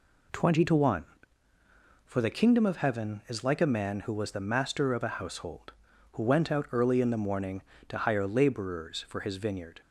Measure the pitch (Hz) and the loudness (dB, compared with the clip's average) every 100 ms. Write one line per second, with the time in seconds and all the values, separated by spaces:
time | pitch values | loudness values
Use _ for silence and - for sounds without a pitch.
0 | _ _ _ - 165 160 170 156 143 90 | _ _ _ 0 2 4 4 4 4 2
1 | - _ _ _ _ _ _ _ _ _ | -6 _ _ _ _ _ _ _ _ _
2 | _ 127 113 - 226 240 214 170 139 117 | _ 0 0 2 4 6 4 2 -2 0
3 | 107 104 - 113 127 151 160 113 98 101 | -6 -8 -8 -4 -2 2 2 2 0 -2
4 | 107 107 104 104 98 123 135 - 139 117 | -4 -4 -4 -6 -2 -2 -2 -2 0 0
5 | 113 - 92 - 87 80 - _ _ _ | -4 -6 -10 -10 -10 -12 -18 _ _ _
6 | _ - 110 147 160 147 143 120 123 127 | _ -4 2 2 2 -2 -2 0 2 4
7 | 123 113 101 98 98 95 _ - - 110 | 2 0 -2 -2 -4 -8 _ -20 -12 -4
8 | - 104 98 113 143 110 95 87 80 - | 0 0 0 2 2 2 -6 -6 -8 -12
9 | - 98 107 95 107 95 82 - _ | -10 -8 -6 -4 -4 -6 -10 -18 _